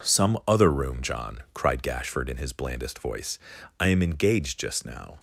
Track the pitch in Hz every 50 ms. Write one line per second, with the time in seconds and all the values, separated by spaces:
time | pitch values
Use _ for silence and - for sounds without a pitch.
0 | - - - - 98 104 113 110 _ - 110 107 104 82 73 69 65 65 64 62
1 | 65 - 62 57 58 53 55 - - _ _ - - 71 65 64 - 65 60 64
2 | 62 - - 67 62 65 64 62 69 65 - - 67 64 60 60 62 60 - -
3 | - 64 53 50 - - - - - - - - - - _ _ 90 95 95 92
4 | 90 85 80 73 95 101 113 104 73 67 - - - - - - - 58 58 -
5 | 50 50 - -